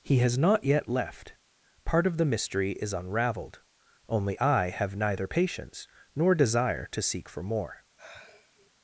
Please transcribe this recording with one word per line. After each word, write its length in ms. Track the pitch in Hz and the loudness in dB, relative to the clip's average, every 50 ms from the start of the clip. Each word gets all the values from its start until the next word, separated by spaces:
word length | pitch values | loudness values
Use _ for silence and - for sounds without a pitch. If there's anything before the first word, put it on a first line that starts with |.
He 160 | _ - 143 | _ 2 2
has 200 | 123 123 120 120 | 4 4 2 2
not 260 | 127 151 185 220 - - | 2 4 4 4 4 2
yet 260 | 135 143 151 - - | 2 2 2 2 0
left; 460 | 120 127 101 - - - - - - _ _ _ _ _ _ _ _ _ _ | -2 -2 -2 -4 -8 -16 -18 -20 -20 _ _ _ _ _ _ _ _ _ _
part 220 | - - 165 170 | 2 2 2 2
of 100 | 185 170 | 2 2
the 80 | 160 165 | 2 2
mystery 460 | 147 120 104 - - - 98 98 98 | 2 2 0 -2 -2 0 0 0 0
is 220 | 95 - 104 104 101 | -2 -4 -4 -4 -4
unraveled, 680 | 87 92 92 98 113 120 123 107 92 - - - - _ _ _ _ _ _ _ _ _ - | -6 -6 -4 -2 0 0 0 -2 -4 -8 -12 -14 -20 _ _ _ _ _ _ _ _ _ -2
only 300 | 117 107 98 98 95 - | -2 0 0 0 0 0
I 300 | 123 143 139 110 90 90 | 2 2 2 2 2 0
have 260 | - - 107 95 98 | -2 -2 -4 -4 -2
neither 320 | 101 107 104 101 92 98 | -2 -2 -2 0 -2 -4
patience 600 | - - 165 185 175 - - - - - - - _ _ - - _ _ | -2 0 0 0 0 -2 -10 -12 -14 -16 -16 -18 _ _ -20 -20 _ _
nor 200 | 135 165 185 180 | 0 2 4 6
desire 500 | 156 143 110 110 120 127 117 87 65 - - | 6 4 4 4 2 2 2 -2 -4 -6 -8
to 100 | - 113 | -6 -4
seek 260 | 101 - - 92 - | -4 -2 -4 -6 -8
for 140 | - - - | -8 -10 -8
more. 420 | 87 101 113 110 90 - - - _ _ _ _ - - - - - - - - _ _ _ _ _ _ _ _ | -4 -2 -2 -2 -4 -6 -10 -18 _ _ _ _ -20 -20 -20 -20 -20 -20 -20 -20 _ _ _ _ _ _ _ _